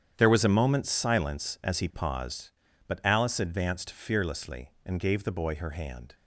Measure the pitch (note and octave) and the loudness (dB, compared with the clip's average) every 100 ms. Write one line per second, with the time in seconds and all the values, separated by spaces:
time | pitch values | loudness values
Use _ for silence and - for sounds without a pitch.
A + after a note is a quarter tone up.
0 | _ - A2 A2+ G#2+ G2+ B2+ C#3 - - | _ 4 6 6 6 6 4 2 -2 -4
1 | A#2+ A#2 D2 C#2+ - - - F2+ F2+ - | 0 2 0 -4 -8 -6 -4 -2 -4 -4
2 | D#2+ C2 B1+ - - _ _ _ - F#2 | -4 -4 -6 -10 -14 _ _ _ -10 -2
3 | G2 G#2+ A#2+ - F2 F#2 F2+ F2+ - - | 2 4 2 0 -2 0 -2 -2 -8 -14
4 | - G#2+ F2 C#2 - B1+ B1+ _ - F2+ | -2 0 0 -4 -8 -12 -14 _ -6 -2
5 | F#2+ G2+ G#2+ F2+ D#2+ D2 E2 D2+ D2 B1 | 0 0 -2 -2 -4 -2 -6 -6 -8 -10
6 | A#1+ - | -16 -20